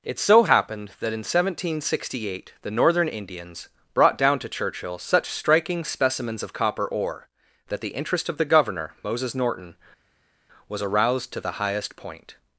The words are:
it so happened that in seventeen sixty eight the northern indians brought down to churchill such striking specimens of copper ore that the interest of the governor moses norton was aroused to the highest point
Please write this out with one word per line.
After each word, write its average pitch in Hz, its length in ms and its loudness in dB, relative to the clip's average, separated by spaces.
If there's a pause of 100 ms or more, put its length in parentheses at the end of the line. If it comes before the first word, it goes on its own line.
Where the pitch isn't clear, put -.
it 127 140 -6
so 220 280 8
happened 107 540 2
that 113 140 -2
in 110 100 -6
seventeen 175 560 -2
sixty - 380 -4
eight 104 360 -6 (100)
the 104 80 -6
northern 165 360 4
indians 90 640 -10 (240)
brought 131 240 6
down 139 220 2
to 113 100 -8
churchill 90 480 -6
such - 320 0
striking 165 540 0
specimens 123 580 -2
of 101 120 -8
copper 107 340 -2
ore 92 400 -4 (400)
that 101 140 -6
the 110 120 -6
interest 151 340 -4
of 151 120 -6
the 151 120 0
governor 104 520 2
moses 120 320 -4
norton 113 400 -2 (920)
was 101 120 -4
aroused 110 520 2
to 110 80 -6
the 90 180 -6
highest 104 380 -4
point - 400 -14 (220)